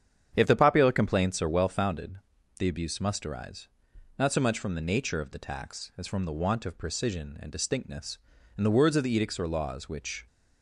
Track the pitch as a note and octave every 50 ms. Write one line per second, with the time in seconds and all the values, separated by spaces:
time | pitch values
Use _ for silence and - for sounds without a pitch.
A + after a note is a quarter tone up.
0 | _ _ _ _ _ _ - - A2+ - A#2+ - D3 D3 - D#3 C3+ B2+ B2 -
1 | A2 - - - F#2 F#2 F#2 - F2 D#2+ D#2+ F2 F#2 F#2 - - G2 G2+ E2+ C#2+
2 | E2+ - F#2 G2 _ _ _ _ _ _ _ - G2 F#2 D#2 E2+ E2+ D#2 - -
3 | F#2+ G2+ G2 - - D#2 C#2 B1 - - F#2 - - _ _ _ _ _ _ -
4 | - - - - C3 C#3+ - D#3 C3+ A#2 A2+ - - G#2 F2 E2 D#2+ E2 F#2+ B2+
5 | - - - D#2+ D2 C#2 - D2 - - C#2+ C2+ - - - - - - _ -
6 | F2+ - - G2 F#2 E2 D2+ D#2 F2 F#2+ A2 A2+ - F#2 - - - D#2+ - -
7 | - A#2+ F#2+ E2+ D2+ C#2+ D2 - - D#2+ E2 F#2 - - C3+ B2+ - - C#3 -
8 | - - - - _ _ - _ - _ _ - G2+ G#2+ G#2+ B2 D3 D#3+ D3 D#3
9 | B2+ B2+ A#2 G#2+ G#2+ G#2 - - F2+ E2 E2 D#2+ D2+ C2+ C2 C#2 - - D#2+ D2
10 | - - - - - _ _ _ _ _ _ _